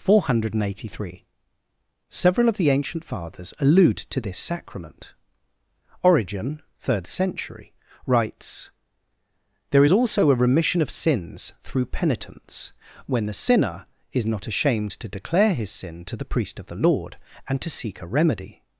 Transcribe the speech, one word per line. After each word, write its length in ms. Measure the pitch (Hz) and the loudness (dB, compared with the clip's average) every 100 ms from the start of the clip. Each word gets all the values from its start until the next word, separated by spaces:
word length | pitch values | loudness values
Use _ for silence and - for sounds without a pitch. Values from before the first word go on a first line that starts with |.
(Four 200 | - 214 | 4 4
hundred 340 | 156 120 107 | 4 0 0
eighty 340 | 107 104 98 110 | -2 -2 -4 -10
three) 340 | - 95 80 _ _ _ _ _ _ _ _ _ | -8 -10 -10 _ _ _ _ _ _ _ _ _
Several 400 | - 175 190 240 | 2 2 4 2
of 80 | 214 | 4
the 140 | 156 | 2
ancient 340 | 135 - 165 | 2 0 -6
Fathers 480 | - 107 85 - 87 - | -6 -6 -6 -8 -12 0
allude 360 | 139 180 165 98 | 4 6 6 4
to 220 | - - | -4 -6
this 200 | 104 - | -4 -4
Sacrament. 760 | - 170 - 98 80 - - _ _ _ _ _ _ _ _ - | -4 -6 -8 -12 -12 -16 -20 _ _ _ _ _ _ _ _ 0
Origen 600 | 180 156 92 98 113 151 _ | 4 4 2 -4 -4 -6 _
(third 300 | _ - 104 | _ -2 -2
century) 720 | 87 - 185 - - - - _ _ - - | -2 -2 -2 -2 -10 -12 -18 _ _ -12 0
writes: 640 | 123 113 _ - - - _ _ _ _ _ _ _ _ _ _ | 2 2 _ -8 -8 -12 _ _ _ _ _ _ _ _ _ _
"There 160 | 139 | 4
is 80 | 143 | 6
also 400 | 202 247 - 156 | 4 2 2 2
a 60 | 123 | 4
remission 440 | 123 143 160 175 | 4 2 0 -2
of 80 | 147 | -2
sins 640 | - 165 123 82 82 - - | 0 0 0 -4 -8 -10 -10
through 240 | - 131 123 | -6 -4 -2
penitence, 840 | - 170 117 - - - - - _ - - - | 0 0 -2 -6 -14 -10 -10 -10 _ -20 -20 -4
when 200 | 127 107 | -2 -2
the 60 | |
sinner... 540 | 101 - 240 110 85 - _ _ | -2 2 4 2 -4 -16 _ _
is 120 | 127 | -2
not 220 | 113 107 - | 0 -2 -4
ashamed 460 | - 143 113 104 | 0 0 0 -4
to 260 | - 98 98 | -6 -10 -10
declare 380 | - 175 220 | -2 2 2
his 180 | 147 104 | 2 -4
sin 320 | - 90 82 | -6 -8 -10
to 140 | 87 110 | -10 -8
the 100 | - | -2
Priest 320 | 127 101 - | -2 -2 -8
of 60 | 92 | -10
the 160 | 90 | 0
Lord, 340 | 170 123 85 - - - - | 2 2 -4 -14 -20 -18 -6
and 140 | 135 | -4
to 80 | 170 | -2
seek 320 | - 113 - | -4 -4 -8
a 60 | 87 | -4
remedy 580 | 120 165 110 92 - _ | 2 2 2 -6 -18 _